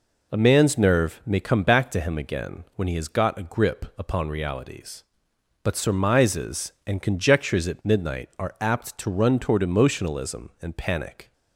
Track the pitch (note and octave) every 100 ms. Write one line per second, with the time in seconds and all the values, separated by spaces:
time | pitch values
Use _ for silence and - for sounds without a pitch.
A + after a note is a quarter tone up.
0 | _ _ _ G#2 A#2 C#3 D3+ A#2+ G2 F2
1 | E2 - - F#2+ - A2+ F2+ B2 B2+ -
2 | E2 D#2 C#2+ C#2+ G1+ G1+ - - F2+ E2+
3 | D#2 - A2 - F2 - G2+ - - -
4 | - F#2 D#2 D2+ D2 C2 B1+ C2 - -
5 | _ _ _ _ _ _ G#2 - A#2 F#2+
6 | G2 B2+ A#2+ E2 A#1 D2+ - _ - F#2+
7 | - F#2 C3+ C#3 - F#2+ E2 D#2 G#2 G#2+
8 | E2 B1+ - - F#2 - G#2+ A#2+ - -
9 | A2 F#2 A#2 B2+ - G#2+ F2+ F#2 C#3 -
10 | F2 C#2+ C2 A#1+ - _ E2+ D#2+ - E2+
11 | G1+ - - _ _